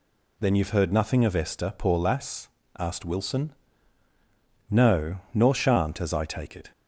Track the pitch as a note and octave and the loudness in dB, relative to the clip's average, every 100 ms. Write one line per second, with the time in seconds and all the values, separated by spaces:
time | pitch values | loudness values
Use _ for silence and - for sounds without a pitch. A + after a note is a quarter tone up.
0 | _ _ _ _ G2+ G2+ F#2+ G#2 F#2+ G#2 | _ _ _ _ 0 2 2 2 2 2
1 | G2+ B2+ A2+ F2 D#2 - F2 - G2 E2+ | 2 2 2 0 -4 -6 -8 -2 0 2
2 | F2 C3 - - - _ _ - E2+ - | 0 -2 -6 -14 -16 _ _ -8 -6 -6
3 | E2+ F#2 - C3 D3+ - _ _ _ _ | -6 -6 -4 -4 -6 -10 _ _ _ _
4 | _ _ _ _ _ _ _ G#2 B2 E2+ | _ _ _ _ _ _ _ 4 4 4
5 | D#2 F#2 _ G#2 A#2+ C#3 - A2+ D#2 - | 0 -8 _ 2 2 4 2 2 0 -4
6 | E2+ D#2+ D#2+ - D2+ - - _ | -4 -4 -4 -8 -10 -14 -20 _